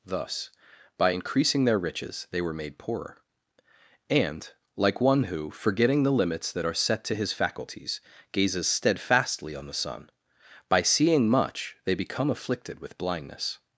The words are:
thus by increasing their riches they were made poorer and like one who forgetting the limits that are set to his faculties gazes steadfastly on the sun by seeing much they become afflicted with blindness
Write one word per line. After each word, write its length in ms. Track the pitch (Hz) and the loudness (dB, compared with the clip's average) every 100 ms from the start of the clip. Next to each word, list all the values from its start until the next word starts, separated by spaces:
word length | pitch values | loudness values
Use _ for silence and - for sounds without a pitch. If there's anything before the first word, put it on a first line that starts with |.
thus 440 | 95 92 - - - _ - - - - | -6 -6 -6 -10 -12 _ -20 -20 -20 0
by 140 | 92 | 2
increasing 560 | 92 - 131 156 139 | 2 0 0 2 2
their 140 | 127 107 | 4 2
riches 480 | 85 - - - - | 0 -6 -10 -12 -6
they 100 | 90 | -4
were 120 | 87 | -2
made 260 | 80 76 71 | -4 -8 -10
poorer 400 | - 110 - - _ _ _ _ _ _ _ _ _ | -6 -6 -8 -14 _ _ _ _ _ _ _ _ _
and 400 | 139 85 78 - _ _ - | 0 0 -4 -14 _ _ 2
like 240 | 101 - | 2 4
one 240 | 127 135 | 4 4
who 260 | 98 85 78 | 2 -4 -6
forgetting 540 | - 110 98 117 147 | -2 -2 4 4 4
the 80 | 135 | 2
limits 400 | 131 90 82 - | 2 2 0 -4
that 120 | 87 | -4
are 100 | 82 | -2
set 280 | 85 - 110 | -2 -2 -2
to 120 | - 104 | -2 -2
his 160 | 101 | -2
faculties 680 | - 92 - - - - - _ - _ | 0 -2 -2 -12 -10 -10 -10 _ -20 _
gazes 380 | 98 98 90 82 | 0 0 0 -2
steadfastly 880 | - 120 95 - 123 131 - 78 71 | 0 0 0 2 2 2 -6 -8 -10
on 100 | 71 | -8
the 60 | |
sun 360 | - 78 57 - _ _ _ - - _ | -6 -6 -8 -14 _ _ _ -20 -20 _
by 140 | 92 | 2
seeing 460 | - - 156 156 110 | 4 4 4 6 4
much 480 | 127 71 - - - | 4 2 -4 -12 -8
they 100 | - | -2
become 360 | 92 90 - 143 | -2 -2 -2 -2
afflicted 480 | 120 - 127 - - | -2 -4 -6 -6 -12
with 180 | 73 - | -14 -6
blindness 600 | 90 87 71 71 - - _ | -4 -4 -8 -8 -8 -10 _